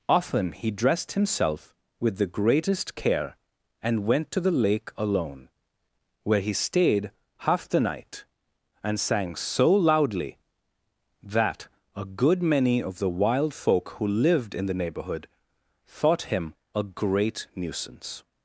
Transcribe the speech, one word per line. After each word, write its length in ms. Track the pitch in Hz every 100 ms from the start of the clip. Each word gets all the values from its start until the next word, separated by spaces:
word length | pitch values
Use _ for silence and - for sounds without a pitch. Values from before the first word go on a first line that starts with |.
| -
Often 460 | 170 - 123 92
he 180 | - 113
dressed 420 | 101 123 170 -
himself 640 | 196 202 - 80 78 - _ _ _
with 180 | 117 95
the 80 | 95
greatest 680 | 107 104 143 175 190 -
care 420 | - 120 82 73 - _ _ _ _
and 240 | 117 113 101
went 240 | 135 156
to 100 | 190
the 120 | 175
lake 380 | 160 101 107 - -
alone, 520 | 104 98 78 67 65 _ _ _ _ _ _ _
where 180 | 104 104
he 120 | 101
stayed 580 | 98 - 180 170 104 101 _ _ _
half 300 | - 175 -
the 120 | 170
night 440 | 104 71 _ - - _ _ _ _ _
and 160 | 107 104
sang 360 | - 107 92 82
so 360 | - - 131
loudly 680 | 202 160 156 139 98 71 - _ _ _ _ _ _ _ _
that 460 | 104 107 107 - - _ _
a 100 | -
good 380 | 98 95 131 180
many 400 | 170 143 127 123
of 160 | 87 95
the 120 | 95
wild 440 | 87 104 127 151
folk 360 | - - 92 - -
who 80 | 104
lived 480 | 104 147 165 110
in 120 | 92 98
the 80 |
neighborhood 540 | 92 87 82 87 82 - _ _ _ _ _ _
thought 360 | - 151 170
him 320 | - 101 80 - _
a 80 | 107
great 640 | 101 90 104 98 110 - -
nuisance. 680 | 95 85 - - 62 - - _ _